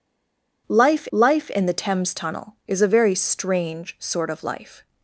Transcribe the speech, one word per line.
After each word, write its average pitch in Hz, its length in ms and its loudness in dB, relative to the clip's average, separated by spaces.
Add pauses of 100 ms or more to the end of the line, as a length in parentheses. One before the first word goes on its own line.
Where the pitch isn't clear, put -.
(680)
Life 262 420 4
life 233 400 2
in 190 160 0
the 175 60 0
Thames 185 400 -2
Tunnel - 420 -10 (120)
is 190 140 -2
a 208 60 6
very 214 260 4
strange 170 840 -4
sort 165 320 -4
of 156 120 -8
life. - 420 -10 (200)